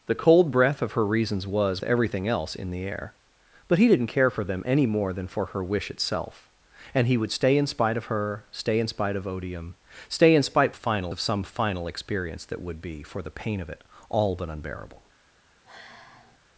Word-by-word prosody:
The 115 - +1
cold 165 +3 +7
breath 130 +2 +3
of 115 -3 -3
her 115 - +2
reasons 105 -2 0
was, 100 -2 0
everything 115 -5 0
else, 115 -9 -2
in 95 - -8
the 90 +1 -6
air; 100 +1 -8 0.5
but 175 - +3
he 240 - +8
didn't 120 - +3
care 130 -2 +5
for 105 -1 -4
them 95 -2 -5
any 135 +2 +3
more 105 -4 -1
than 90 0 -7
for 95 - -4
her 95 -2 -6
wish 100 +2 -3
itself, - - -4 0.5
and 125 -3 +3
he 125 -1 +3
would 110 -2 -3
stay 135 +2 +4
in 145 - +2
spite 115 -5 0
of 115 - -8
her, 105 -1 -4
stay 110 -1 -1
in 115 - +1
spite 105 -2 -3
of 100 0 -6
odium, 90 -2 -8 0.3
stay 160 -1 +7
in 145 - +5
spite 140 -1 +3
final 100 -7 -3
of 85 - -9
some 100 +2 -1
final 100 -5 -3
experience 90 -1 -6
that - - -9
would 85 -2 -10
be, 80 -5 -10
for - - -10
the - - -11
pain 105 -4 -6
of 85 - -11
it, - - -13 0.3
all 105 -4 +1
but 90 -2 -8
unbearable. 75 -1 -12
105 Hz, 205 wpm, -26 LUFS, 95-120 Hz, 0.5 s, he